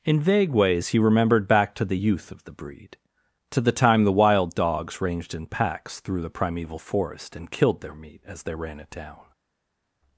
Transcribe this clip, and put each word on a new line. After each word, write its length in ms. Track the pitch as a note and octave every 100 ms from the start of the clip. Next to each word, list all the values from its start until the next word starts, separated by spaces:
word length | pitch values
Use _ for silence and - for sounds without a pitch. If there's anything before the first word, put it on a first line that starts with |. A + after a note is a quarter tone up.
In 160 | - D3+
vague 300 | D3+ G#3 F#3+
ways 400 | A#2 G2 F2 -
he 100 | A#2
remembered 480 | A2 A2 A2+ A2+ G2
back 280 | G#2+ G#2
to 100 | -
the 120 | F#2+ F#2+
youth 360 | G#2+ F2+ -
of 120 | -
the 100 | -
breed, 420 | D2+ D2 C#2 - - _ _ _ _ _
to 100 | -
the 120 | A#2+
time 320 | A2+ A#2+ A2+
the 80 | G#2
wild 420 | F#2+ G#2+ G#2 F2
dogs 480 | - E2+ D#2 D#2 -
ranged 320 | F#2 E2+ E2
in 120 | E2 D#2
packs 540 | - G#2 E2 - -
through 220 | - F#2
the 80 | E2
primeval 480 | - F2+ E2+ D#2+ D#2+
forest 580 | - G2+ E2 - - F2
and 140 | E2+
killed 320 | - C3+ E2+
their 120 | D#2
meat 280 | D2+ D#2 D2+ -
as 180 | F2+
they 100 | -
ran 260 | D#2+ D#2+ D2
it 100 | D2+
down. 360 | F2 D2+ D2 _ _ _ _ _ _ _ _ _